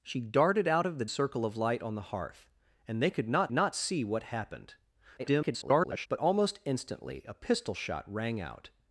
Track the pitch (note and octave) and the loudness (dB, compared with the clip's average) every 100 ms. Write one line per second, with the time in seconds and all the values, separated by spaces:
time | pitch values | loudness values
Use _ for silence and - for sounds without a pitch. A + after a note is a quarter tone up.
0 | - C3 A2+ B2+ E3 G3+ F3 D#3+ F3+ D3+ | -6 -6 2 6 6 4 4 2 2 -2
1 | G#2+ - C#3 B2 A2+ A2 A2+ A#2 A2+ G#2+ | -4 0 0 0 -2 0 0 0 -2 -6
2 | F#2+ G2 E2+ - _ _ _ _ - A2+ | -4 -6 -6 -10 _ _ _ _ -6 0
3 | D#3+ E3+ A2+ D3 F#3+ B2+ G3 - - F3+ | 0 0 0 0 2 2 0 0 -2 -2
4 | G#2 A2 - A2+ G#2 C2 - - _ _ | 0 -2 -2 -6 -6 -12 -16 -20 _ _
5 | - - B2+ C#3+ D3 A#2+ - D3 F3+ - | -20 -10 0 2 2 -4 4 4 4 -4
6 | - - D#3+ G3+ G3+ - - B2+ - - | -4 0 2 4 2 0 -2 -2 -4 -8
7 | - C2+ - - - C#3 - F#2+ - D#2+ | -8 -10 -10 -12 0 0 0 -6 -4 -6
8 | - G#2 A2+ A2+ D#2 A1 - _ _ | -4 -4 -2 -2 -6 -10 -18 _ _